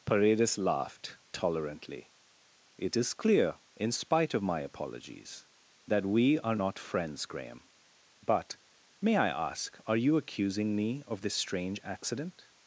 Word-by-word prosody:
Paredes 110 +2 +5
laughed 95 -2 -2
tolerantly. 75 -2 -4 0.7
"It - - -2
is 120 +1 +2
clear, 220 -2 +4 0.2
in 110 +3 -1
spite 160 +7 +2
of - - +1
my 85 -5 0
apologies, 70 - -10 0.4
that 105 -2 +2
we 120 +9 +5
are 115 -6 0
not 95 -3 -1
friends, 80 -5 -3
Graham; - - -11 0.6
but, - - +1 0.4
may - - +4
I - - +4
ask, - - -4
are 110 0 +3
you 145 +7 +5
accusing 105 -5 -1
me 115 +7 -1
of 110 -3 -6
this 105 -1 -2
strange 95 +1 -2
accident?" 145 - -6
105 Hz, 135 wpm, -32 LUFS, 95-120 Hz, 0.7 s, Paredes